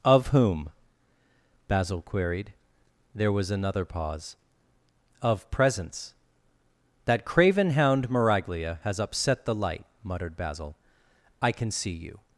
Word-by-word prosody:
"Of 130 0 +7
whom?" 100 - +3 1.0
Basil 95 -2 0
queried. 95 +3 -4 0.6
There 105 0 +1
was 100 -1 -1
another 95 -1 -2
pause. 80 -2 -8 0.9
"Of 110 -5 0
Presence!" 130 -10 0 0.9
"That 120 -1 +2
craven 190 +2 +5
hound 135 -3 +3
Maraglia 95 -9 +1
has 105 0 -3
upset 125 +5 0
the 115 - -1
light," 100 -5 -4 0.2
muttered 90 -3 -7
Basil. 75 -3 -8 0.6
"I - - +4
can 115 -2 -4
see 100 - -2
you." 85 0 -13
100 Hz, 115 wpm, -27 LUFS, 85-120 Hz, 1.0 s, Of